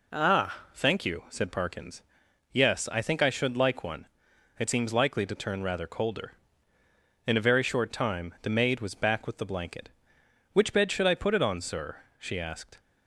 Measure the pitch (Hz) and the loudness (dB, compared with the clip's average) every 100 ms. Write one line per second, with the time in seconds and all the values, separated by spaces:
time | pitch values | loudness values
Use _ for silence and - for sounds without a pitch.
0 | _ 151 160 190 95 - - - 135 190 | _ 0 4 4 2 -6 -16 2 2 2
1 | - 82 - - 98 - 87 - 67 - | -2 -6 -10 -4 -2 -2 -4 -6 -12 -16
2 | _ _ _ _ _ 120 131 98 - 113 | _ _ _ _ _ 2 2 2 -2 -4
3 | 113 156 143 - 135 123 131 127 87 76 | -2 2 2 2 -2 2 2 2 -8 -10
4 | - _ _ _ _ _ 113 123 117 113 | -14 _ _ _ _ _ -2 0 2 2
5 | 139 120 98 104 - 98 95 90 85 - | 2 0 -4 -4 -6 -4 -4 -4 -6 -4
6 | 113 107 - - _ _ _ _ _ _ | -4 -4 -12 -18 _ _ _ _ _ _
7 | _ _ - 113 113 127 127 127 113 - | _ _ 0 2 4 4 2 -2 -2 -2
8 | 120 90 87 - - 110 123 127 101 - | -2 -2 -6 -8 -2 2 2 0 -6 -2
9 | 107 110 - - 95 92 85 - - _ | 0 0 -4 -8 -6 -6 -6 -12 -18 _
10 | _ _ _ _ _ 190 214 202 202 - | _ _ _ _ _ 0 2 2 0 2
11 | 185 170 202 208 120 90 - 85 73 - | 2 2 0 2 0 0 -6 -8 -8 -12
12 | _ _ - 95 82 78 - - _ _ | _ _ -8 -6 -6 -8 -14 -20 _ _